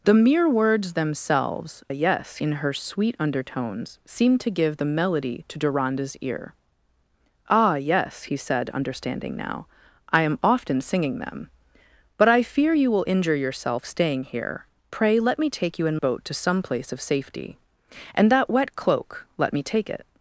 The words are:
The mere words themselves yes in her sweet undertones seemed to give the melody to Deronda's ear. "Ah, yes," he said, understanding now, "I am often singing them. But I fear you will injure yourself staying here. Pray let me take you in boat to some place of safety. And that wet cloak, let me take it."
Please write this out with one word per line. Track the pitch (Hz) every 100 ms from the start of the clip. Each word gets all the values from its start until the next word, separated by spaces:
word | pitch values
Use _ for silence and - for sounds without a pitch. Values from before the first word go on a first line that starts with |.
The | -
mere | 220 226 320 339
words | 226 220 220 190
themselves | 170 156 151 - 147 123 - 160 - _
yes | 139 165 165 - -
in | 147
her | 147 143
sweet | 139 - - 220 -
undertones | 151 135 127 131 120 113 - -
seemed | - - 240 254
to | 240
give | 175 156 151
the |
melody | 147 151 185 160 127 117 -
to | 151
Deronda's | 147 139 131 135 139 -
ear. | 131 98 - _ _ _ _ _ _ _ _ _ _
"Ah, | 214 214
yes," | 147 139 175 - -
he | - 143
said, | - 127 -
understanding | 135 139 127 135 131 65
now, | 65 - - - _ _ _ -
"I | 160
am | 156 139
often | 190 247 - 131
singing | - 185 147 -
them. | - - - _ _ _ _ _ _ -
But | 220
I | 240
fear | 233 - 302
you | 320 262
will | 208 -
injure | 190 165 147
yourself | 131 - 135 120 -
staying | - 165 135
here. | 127 117 - - - _ _
Pray | - 214 226
let | 226 -
me | 302
take | - 175 -
you | 160
in |
boat | 156 135 120
to | -
some | 151 - 185
place | - 123 -
of | 127
safety. | - 143 - - 65 - _ _ _ - -
And | - 214
that | 262 240
wet | 240 277
cloak, | - - 131 - - - -
let | -
me | 147
take | 143 220 202
it." | - - _